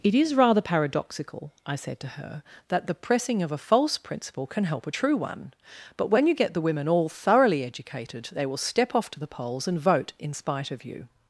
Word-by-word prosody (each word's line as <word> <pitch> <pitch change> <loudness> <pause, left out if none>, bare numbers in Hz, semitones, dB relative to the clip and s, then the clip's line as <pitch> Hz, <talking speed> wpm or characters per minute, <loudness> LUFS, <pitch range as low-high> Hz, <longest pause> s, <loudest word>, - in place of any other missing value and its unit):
"It 205 +3 +4
is 300 +2 +4
rather 240 -5 +6
paradoxical," 150 -2 -3
I 140 - -4
said 140 - -9
to 135 - -9
her, 150 +3 -12 0.3
"that 180 0 -1
the 175 - -1
pressing 245 -2 0
of 165 -3 -3
a 150 - -3
false 250 - +3
principle 130 - -9
can 210 +9 -3
help 155 -4 -4
a 150 - -6
true 275 - +1
one; - - -7 0.4
but - - -3
when 260 +8 +6
you 340 - +4
get - - +1
the 170 - -1
women 155 -2 -1
all 170 -1 +3
thoroughly 200 - +4
educated, 120 -1 -10
they 140 0 -3
will 135 +1 -5
step 245 +1 +1
off 235 -4 +1
to - - -13
the 150 - -7
polls 125 -1 -7
and 175 -3 -1
vote 180 +3 +2
in 150 -1 -7
spite 140 -1 -5
of 130 -4 -10
you." 120 0 -13
160 Hz, 225 wpm, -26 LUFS, 140-220 Hz, 0.4 s, rather